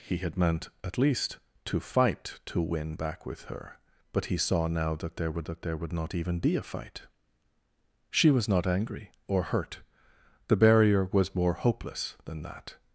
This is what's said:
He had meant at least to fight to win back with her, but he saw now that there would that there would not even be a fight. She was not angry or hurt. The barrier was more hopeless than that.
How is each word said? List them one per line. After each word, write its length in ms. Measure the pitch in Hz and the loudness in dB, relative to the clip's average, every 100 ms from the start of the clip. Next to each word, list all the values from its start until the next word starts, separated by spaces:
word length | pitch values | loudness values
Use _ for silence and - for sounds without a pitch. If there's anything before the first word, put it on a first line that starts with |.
He 140 | - 90 | -4 -4
had 200 | 90 90 | -2 2
meant 320 | 87 82 - _ | 2 2 -4 _
at 140 | 90 - | -6 2
least 400 | 143 123 - - _ _ | 2 2 -4 -10 _ _
to 140 | - - | -4 -4
fight 600 | - 127 123 - - - - | 0 2 2 0 -12 -16 -4
to 140 | 92 | -2
win 340 | 85 80 78 | -2 -2 -4
back 300 | 78 80 76 | -4 -6 -6
with 200 | 64 - | -10 -12
her, 340 | - - - - _ _ _ | -10 -12 -12 -20 _ _ _
but 140 | 101 | -4
he 120 | - 87 | -2 -2
saw 300 | - 90 82 | 2 2 2
now 280 | 82 80 | 0 0
that 220 | 80 82 - | -2 -6 -4
there 140 | 82 | -4
would 160 | 80 | -2
that 220 | 80 82 | -6 -8
there 140 | 85 80 | -6 -4
would 160 | 82 | -4
not 220 | 85 80 | -4 -4
even 240 | 90 85 87 | -4 -2 0
be 180 | 139 175 | 0 -2
a 60 | |
fight. 400 | - - 57 - - _ _ _ _ _ _ _ _ _ _ | -4 -10 -10 -16 -20 _ _ _ _ _ _ _ _ _ _
She 200 | - 160 | 2 4
was 180 | 131 110 | 4 4
not 180 | 92 90 | 2 2
angry 440 | 92 117 - - _ - | 0 -2 -8 -14 _ -2
or 140 | 95 | -2
hurt. 380 | 87 107 82 - - _ _ _ _ _ - | 0 -2 -4 -12 -18 _ _ _ _ _ -2
The 80 | 98 | 6
barrier 500 | 110 113 107 101 95 | 8 8 6 4 2
was 300 | 98 92 92 | 2 2 2
more 180 | 90 | 0
hopeless 600 | 85 120 - - - - - | 2 0 0 -8 -10 -12 -12
than 180 | - 80 | -12 -10
that. 340 | 82 - - - _ | -10 -12 -16 -20 _